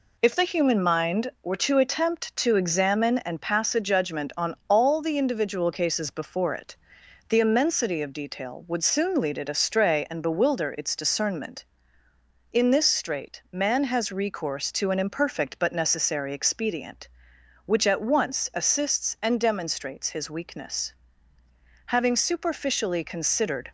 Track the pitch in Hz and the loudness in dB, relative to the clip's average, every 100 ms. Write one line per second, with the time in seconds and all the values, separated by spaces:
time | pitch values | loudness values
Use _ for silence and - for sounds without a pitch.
0 | _ _ 240 285 359 339 277 214 180 165 | _ _ 2 4 0 4 4 4 4 2
1 | 165 196 247 _ 175 190 - 277 262 - | 2 0 -4 _ -6 -2 2 4 2 2
2 | 330 339 - - 247 208 180 165 190 208 | 0 0 -8 -2 2 2 2 2 2 4
3 | 226 247 - 165 - 208 220 226 190 190 | 2 2 -2 -6 -2 0 0 -2 2 2
4 | 180 160 143 - 170 - _ 208 262 311 | 2 -4 -4 -4 -4 -4 _ 4 4 2
5 | 311 285 269 220 208 185 175 165 170 - | 0 0 0 0 -2 0 -2 0 -2 -2
6 | 151 - - 185 175 120 - - _ - | -6 -6 -6 -2 -2 -2 -10 -20 _ -20
7 | - - _ 226 226 226 311 - 220 165 | -20 -20 _ 4 6 4 4 2 -2 -2
8 | 147 139 143 - 127 135 170 170 - 277 | -4 -6 -10 -8 -10 -10 -6 -2 0 0
9 | 349 349 156 147 143 147 - 220 196 151 | 2 2 0 -2 -4 -2 0 2 4 2
10 | 143 165 160 160 269 240 151 135 147 - | 0 -4 -2 2 2 2 -2 -4 -6 -4
11 | - - 214 170 - - - _ _ _ | -2 0 -2 -2 -8 -12 -20 _ _ _
12 | _ _ _ _ _ 240 247 269 311 - | _ _ _ _ _ 2 4 4 4 0
13 | - 143 - - _ 185 202 254 269 247 | -2 -6 -6 -18 _ -2 2 2 2 0
14 | 220 190 202 - 151 139 - - 196 190 | -2 -2 -4 -2 -4 -4 -4 -2 0 0
15 | 196 - 277 - 143 - 170 170 156 160 | 0 0 0 0 -4 0 0 0 0 0
16 | - 151 139 139 - - 220 165 87 - | 0 -2 -4 -2 -2 0 -2 -4 -10 -16
17 | - - - _ _ _ - 214 208 196 | -20 -20 -20 _ _ _ 0 2 4 2
18 | 220 294 147 - - - 175 - 294 - | 2 2 2 -4 -6 -2 0 0 0 -2
19 | - - 220 240 226 208 165 - 135 139 | -4 -4 -2 2 2 0 -4 -6 -8 -8
20 | - 160 143 156 170 - - - - _ | -8 -6 -6 -8 -10 -12 -8 -6 -8 _
21 | _ _ _ _ _ _ _ - - 247 | _ _ _ _ _ _ _ -20 -2 0
22 | 247 240 - 349 339 - 277 - 202 175 | 2 0 0 -2 -2 -2 -2 -2 0 -2
23 | - 175 156 - 208 135 - | -4 -4 -2 0 0 -2 -4